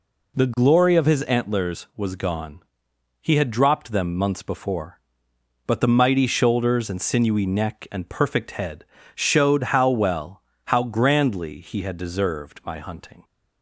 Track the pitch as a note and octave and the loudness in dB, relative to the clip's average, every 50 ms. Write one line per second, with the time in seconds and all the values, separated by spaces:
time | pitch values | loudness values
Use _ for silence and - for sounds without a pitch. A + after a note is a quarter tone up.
0 | _ _ _ _ _ _ _ - C3 B2+ A2+ B2 B2 C3+ D#3 F3 F3+ F3+ F3 E3+ | _ _ _ _ _ _ _ 0 0 0 2 2 4 6 6 6 6 6 4 4
1 | C#3+ D3 D#3 C3+ C3 - B2+ A#2+ A2+ G2+ G#2+ G2 F2+ F2 F2 - - _ _ - | 4 4 2 2 0 0 0 -2 0 0 -2 -2 0 -2 -4 -8 -12 _ _ -6
2 | G#2 F#2+ F#2 F#2 - F2+ E2 E2 D#2+ D#2 D2 E2+ _ _ _ _ _ _ _ _ | -4 -4 -4 -4 -4 -4 -4 -4 -8 -10 -14 -18 _ _ _ _ _ _ _ _
3 | _ _ _ _ _ - D#3 D3 D3 B2+ G#2+ A2+ C#3 C#3 D3+ D3+ - - G#2+ G2 | _ _ _ _ _ 0 2 2 2 0 2 2 4 4 4 0 -2 -2 -2 0
4 | F2+ F2 F2 F2+ G2 G2+ F#2+ - - - F2+ - - G2 F#2+ E2+ D#2 E2+ - _ | 0 0 0 0 0 0 -2 -4 -6 -8 -8 -6 -4 -6 -4 -4 -6 -10 -14 _
5 | _ _ _ _ _ _ _ _ _ _ _ _ _ - A#2 A#2 - A#2+ A#2+ B2 | _ _ _ _ _ _ _ _ _ _ _ _ _ -4 0 0 2 2 4 4
6 | B2 C3 C3+ C3+ C3 A2+ - - A#2+ A#2+ A#2 A#2+ A#2 A#2+ B2 A#2+ A#2 A2 F#2+ F2+ | 4 4 4 2 2 0 0 2 2 2 2 2 0 0 0 0 -2 -4 -6 -6
7 | - - - A#2+ A#2+ A2+ G#2+ G#2+ G2 F#2+ F#2+ G2+ G#2+ G#2+ - _ - - - F#2+ | -4 -2 0 2 2 2 2 0 0 0 0 0 -2 -2 -4 _ -18 -10 -8 -10
8 | F2+ _ - - D3 C#3 - A#2+ - - - - G2 E2 D#2 D#2 - _ _ - | -8 _ -2 -2 -2 0 0 -6 -6 -6 -8 -8 -8 -8 -10 -14 -20 _ _ -20
9 | - - _ - - - - D3+ C#3+ C#3+ C#3+ D3 C3 - - C3 C3 C3 B2 A2+ | -20 -20 _ -6 -4 0 2 2 4 4 2 2 0 0 0 2 2 2 2 2
10 | G#2 F#2 F2+ D#2+ D2+ F2+ G2 _ _ _ _ _ _ - B2 B2 B2+ A#2+ G#2 A2 | 0 0 0 -2 -6 -10 -16 _ _ _ _ _ _ -2 0 0 0 -2 -2 0
11 | A#2+ C#3 C#3+ D3+ C#3+ C3 G2+ F2+ E2+ D#2 D2+ E2 F2+ - - G#2 F2 F#2+ F2+ E2 | 2 2 2 2 2 0 0 -4 -6 -8 -10 -14 -14 -8 -6 -4 -4 -4 -6 -6
12 | F#2 F2 F2 F#2+ G2 F2+ D#2+ D2+ D2 C#2+ - - _ - D#2+ D#2+ - F#2 E2+ E2+ | -8 -6 -2 -2 -2 -2 -2 -6 -10 -14 -18 -14 _ -10 -10 -10 -10 -12 -12 -14
13 | - - - F2 _ _ _ _ _ _ _ _ | -16 -20 -20 -20 _ _ _ _ _ _ _ _